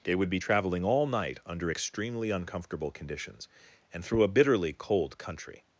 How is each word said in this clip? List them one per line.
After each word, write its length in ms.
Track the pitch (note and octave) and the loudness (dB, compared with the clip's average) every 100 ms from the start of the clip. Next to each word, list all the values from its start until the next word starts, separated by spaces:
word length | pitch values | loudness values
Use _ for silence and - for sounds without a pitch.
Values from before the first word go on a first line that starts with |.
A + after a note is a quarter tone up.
They 120 | - | 0
would 140 | F#2 F#2+ | 2 2
be 100 | F#2 | 0
traveling 480 | - G#2 F#2+ F2+ | 2 2 2 0
all 220 | F#2+ C3+ D3 | 2 2 2
night 320 | A#2 D2+ B1+ | 0 -2 -6
under 260 | - E2+ E2+ | -10 -4 -2
extremely 640 | - - - A2+ A#2 A2+ | -2 -4 -6 -6 -4 -2
uncomfortable 640 | G2 F2 F2+ F2 E2 D2 | -2 -4 -8 -8 -6 -6
conditions 560 | - D2 D2 - - - - - _ _ | -6 -10 -8 -10 -14 -20 -20 -20 _ _
and 100 | F2 | -12
through 200 | F2 A2+ | 0 4
a 40 | G2+ | 6
bitterly 460 | G2+ C#3+ A2 E2 | 6 6 4 2
cold 440 | D#2+ - G2+ D2 - | -6 0 2 2 -6
country. 480 | - D#2+ - - _ | -10 -10 -12 -16 _